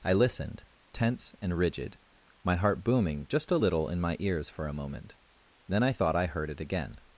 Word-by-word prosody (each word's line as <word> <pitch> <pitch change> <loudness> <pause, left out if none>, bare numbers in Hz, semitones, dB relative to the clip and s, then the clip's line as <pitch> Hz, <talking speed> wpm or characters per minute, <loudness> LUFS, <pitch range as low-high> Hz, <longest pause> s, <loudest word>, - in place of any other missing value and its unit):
I 95 - +3
listened, 120 +6 +2 0.3
tense 115 +2 +1
and 90 -4 -2
rigid, 85 -3 -1 0.5
my 90 - +3
heart 100 +3 +2
booming 95 - +2
just 150 +4 0
a 175 - +6
little 80 - +3
in 85 - -2
my 85 -1 0
ears 90 -6 -1
for 80 - -7
a 75 - -5
moment; 70 -1 -9 0.5
then 105 +5 +2
I 130 +1 +4
thought 80 -8 +2
I 90 +1 +3
heard 75 -2 -4
it 75 - -8
again. - - -5
90 Hz, 200 wpm, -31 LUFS, 80-105 Hz, 0.5 s, a